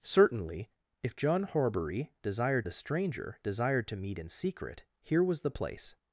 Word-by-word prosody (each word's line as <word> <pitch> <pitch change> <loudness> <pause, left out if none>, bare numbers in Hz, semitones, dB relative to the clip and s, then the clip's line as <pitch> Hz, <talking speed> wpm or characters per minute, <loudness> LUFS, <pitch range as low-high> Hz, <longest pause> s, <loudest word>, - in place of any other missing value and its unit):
Certainly, 115 - +5 0.3
if 125 -3 -3
John 160 +7 +3
Horbury 130 - 0
desired 120 +2 +1
the 85 - -5
stranger 165 - -3
desired 120 +3 +1
to 110 - -5
meet 95 -1 -6
in 80 0 -10
secret, 185 - -4 0.2
here 165 +3 +4
was 180 -4 +1
the 145 - 0
place. - - -6
125 Hz, 155 wpm, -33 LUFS, 100-160 Hz, 0.3 s, Certainly